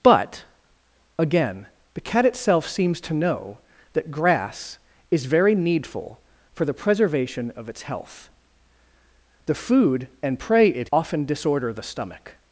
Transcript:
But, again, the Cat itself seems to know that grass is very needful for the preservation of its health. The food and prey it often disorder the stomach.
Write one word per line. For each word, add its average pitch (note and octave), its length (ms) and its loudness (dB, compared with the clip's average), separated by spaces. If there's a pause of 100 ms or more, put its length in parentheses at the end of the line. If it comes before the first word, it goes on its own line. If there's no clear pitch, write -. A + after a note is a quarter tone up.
But, F3 420 4 (720)
again, C3+ 480 0 (260)
the - 80 -12
Cat A#3+ 240 0
itself G3+ 420 2
seems F3 340 -2
to - 120 -6
know C#3 460 -2 (340)
that D#3 180 -4
grass D#3 680 -2 (320)
is D3 140 0
very F3 300 4
needful E3+ 680 -2 (320)
for E3+ 120 -4
the C#3+ 80 -2
preservation C#3+ 800 0
of A2+ 140 -12
its - 140 -14
health. - 460 -12 (1160)
The D3+ 100 0
food D3 520 2 (160)
and C3+ 160 -2
prey A3 300 4
it B2 220 -4
often D#3 340 0
disorder C#3+ 480 -2
the G#2 100 -10
stomach. - 500 -12 (180)